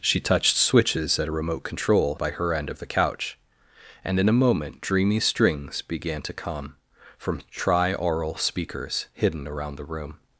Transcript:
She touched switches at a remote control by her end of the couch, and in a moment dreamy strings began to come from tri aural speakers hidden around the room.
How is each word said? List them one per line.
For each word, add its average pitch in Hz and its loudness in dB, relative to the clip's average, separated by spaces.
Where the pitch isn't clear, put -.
She - 0
touched - 2
switches - 4
at 76 0
a 76 -4
remote 80 -2
control 78 2
by 76 -2
her 85 -2
end 76 -2
of - -8
the - -10
couch, - -2
and 92 0
in 98 4
a 110 4
moment 107 2
dreamy 98 2
strings 76 0
began 78 -6
to - -8
come 73 -8
from 82 -4
tri 90 2
aural 82 -2
speakers - -6
hidden 76 0
around 73 -6
the 73 -10
room. 78 -8